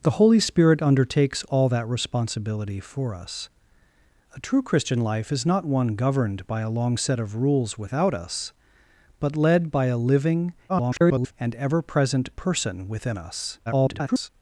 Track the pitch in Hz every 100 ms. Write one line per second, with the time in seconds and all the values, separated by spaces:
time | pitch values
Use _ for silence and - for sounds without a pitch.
0 | 160 - 220 226 - - 165 156 151 135
1 | 127 151 139 - - 135 131 120 113 120
2 | - 123 113 113 107 107 101 98 - 135
3 | 127 90 95 - - _ _ _ _ _
4 | _ _ _ - - 269 254 156 - 123
5 | 113 110 107 139 160 190 165 135 123 104
6 | 131 135 113 98 - 110 110 117 120 120
7 | - 123 107 107 135 143 113 - 101 135
8 | 190 107 85 - - _ _ _ _ _
9 | _ _ 147 151 156 175 165 139 127 120
10 | 120 139 156 165 175 - _ 185 123 -
11 | 170 135 123 _ 120 120 135 165 - 147
12 | 131 135 131 - 185 170 110 92 95 107
13 | 123 107 82 - - - 113 135 135 -
14 | 143 262 - _